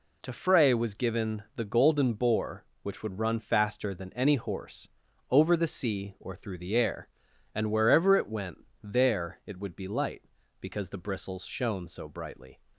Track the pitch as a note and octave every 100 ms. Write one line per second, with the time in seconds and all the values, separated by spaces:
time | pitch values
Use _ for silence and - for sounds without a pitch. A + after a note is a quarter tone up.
0 | _ _ - A#2+ - F#3 C#3+ A#2+ A#2 G2+
1 | A#2+ A2+ A2 G#2+ - - G#2 A#2 C#3+ D3
2 | C3 G#2 B2 G#2+ C#2+ F#2+ _ _ G2+ -
3 | G#2+ F#2+ A2+ A2+ - G#2+ G#2+ - G2+ F2+
4 | F#2 A#2+ C3+ C#3 - F#2 - - - _
5 | _ _ _ C3+ D#3+ E3+ E3 - A#2+ G2+
6 | G2 - F#2 F#2+ G2+ F2+ F2+ A2+ A2 -
7 | - _ _ _ _ G#2+ G#2+ A2 A2 D3+
8 | F#3 G3 G2 G#2+ F#2+ - - _ G#2 A#2+
9 | C3 G2+ E2+ - - F#2 G2 E2+ F#2 A#2
10 | C3+ C#2 _ _ _ _ F#2+ - F#2+ F#2+
11 | G#2 F#2+ - F#2 - - B2 G2 F2 -
12 | D#2 E2 D#2+ - C2 - _